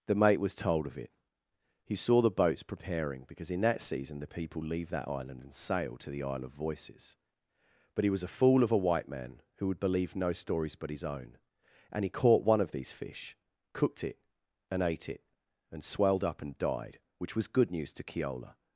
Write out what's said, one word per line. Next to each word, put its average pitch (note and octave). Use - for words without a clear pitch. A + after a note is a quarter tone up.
The G2+
mate G#2
was F#2
told D#2+
of C2
it; A#1
he -
saw A#2+
the A2+
boats F2
preparing, D#2
because D#2+
in F2+
that A2+
season C#2
the D2
people D#2+
leave E2
that E2
island C2
and C#2
sail D#2
to -
the C#2+
Isle C2+
of C2
Voices; -
but G#2
he G2+
was F#2+
a F2+
fool C3
of A2
a G#2
white E2+
man, B1+
who G2+
would F#2+
believe F#2
no F2+
stories E2
but D2
his D2+
own, C2
and G2+
he F#2+
caught A#2
one G#2+
of F#2
these -
fish, -
cooked -
it -
and F#2
ate E2+
it, -
and D#2+
swelled G2
up E2+
and C#2+
died, B1
which -
was A2
good B2+
news D#2+
to -
Keola. C2